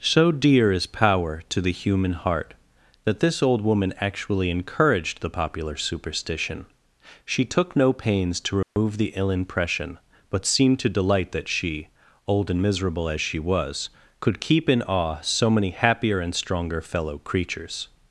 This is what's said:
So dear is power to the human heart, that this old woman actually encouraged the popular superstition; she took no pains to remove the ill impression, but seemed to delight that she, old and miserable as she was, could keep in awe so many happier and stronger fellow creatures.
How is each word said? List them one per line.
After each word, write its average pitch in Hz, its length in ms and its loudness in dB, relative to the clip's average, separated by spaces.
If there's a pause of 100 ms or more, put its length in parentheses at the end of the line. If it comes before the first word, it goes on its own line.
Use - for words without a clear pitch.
So 165 280 6
dear 131 400 6
is 92 160 0
power 87 600 2
to - 120 -2
the 90 100 0
human 95 420 0
heart, 85 420 -4 (500)
that 107 140 -2
this 165 240 0
old 123 180 2
woman 101 360 2
actually 98 520 -2
encouraged 90 720 0
the 82 80 -6
popular 78 480 -6
superstition; - 880 -6 (580)
she - 220 0
took 175 300 0
no 131 180 4
pains 98 480 0
to - 140 -4
remove 104 420 0
the 104 180 0
ill 98 140 -2
impression, 90 720 -4 (320)
but 98 160 -2
seemed 131 320 4
to 101 180 -2
delight 95 360 0
that 76 140 -6
she, 78 420 -6 (360)
old 101 240 0
and 90 140 0
miserable 90 440 -2
as 78 140 -4
she - 160 -6
was, 78 540 -4 (300)
could - 200 0
keep 156 300 2
in 120 100 4
awe 82 400 -2
so - 300 0
many 104 180 2
happier 113 500 0
and 87 140 -4
stronger 85 480 -4
fellow 78 380 -6
creatures. - 680 -6 (220)